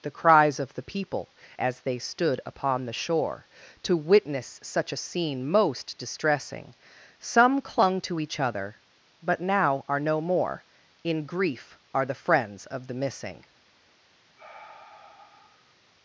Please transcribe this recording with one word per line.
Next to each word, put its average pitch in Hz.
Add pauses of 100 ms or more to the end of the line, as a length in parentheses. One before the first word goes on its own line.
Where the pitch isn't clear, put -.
The 147
cries 151
of 139
the 135
people, - (220)
as 127
they 127
stood 147
upon 127
the 117
shore, 123 (340)
To 180
witness 151
such -
a 135
scene 143
most 180
distressing, - (460)
Some 254
clung 190
to 165
each 151
other, 107 (440)
but 165
now 170
are 143
no 156
more, 156 (380)
In 160
grief 170 (160)
are 135
the 131
friends 117
of 131
the 127
missing. 123 (2500)